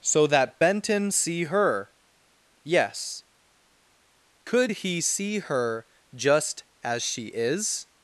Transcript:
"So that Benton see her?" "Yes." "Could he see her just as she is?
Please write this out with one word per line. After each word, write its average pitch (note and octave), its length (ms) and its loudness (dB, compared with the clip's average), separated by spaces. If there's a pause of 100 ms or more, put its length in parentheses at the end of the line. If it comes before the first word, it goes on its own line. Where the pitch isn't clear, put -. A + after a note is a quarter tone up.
"So D3+ 260 4
that C3+ 320 2
Benton G3+ 520 2
see E3+ 360 -2
her?" D3 480 0 (720)
"Yes." C#3 600 -2 (1200)
"Could B3 260 2
he F3+ 320 -4
see G3+ 380 -2
her A#2+ 480 -4 (260)
just C#3 520 0 (180)
as A#2+ 180 -4
she - 260 -6
is? C3+ 600 -4 (160)